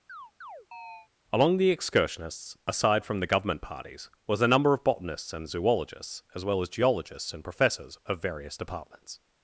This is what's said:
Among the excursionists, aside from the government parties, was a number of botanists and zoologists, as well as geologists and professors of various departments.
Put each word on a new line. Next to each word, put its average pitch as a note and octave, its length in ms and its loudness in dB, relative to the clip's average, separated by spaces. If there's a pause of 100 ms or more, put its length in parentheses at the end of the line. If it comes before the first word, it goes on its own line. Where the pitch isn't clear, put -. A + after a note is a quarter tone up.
(1300)
Among D3+ 240 4
the F#3 140 4
excursionists, - 960 -2
aside G#2+ 360 2
from G#2 180 -2
the F2+ 60 0
government G2 360 2
parties, - 480 -12 (160)
was G#2 160 2
a A#2+ 60 6
number C#3+ 260 6
of C3 100 -4
botanists F2+ 480 0
and D#2+ 160 -6
zoologists, F2+ 760 0 (120)
as F#2 100 -6
well G2 160 0
as F2+ 80 0
geologists - 640 0
and D#2 100 -12
professors F2+ 640 0
of F#2 160 -2
various D2 380 -4
departments. - 640 -10 (220)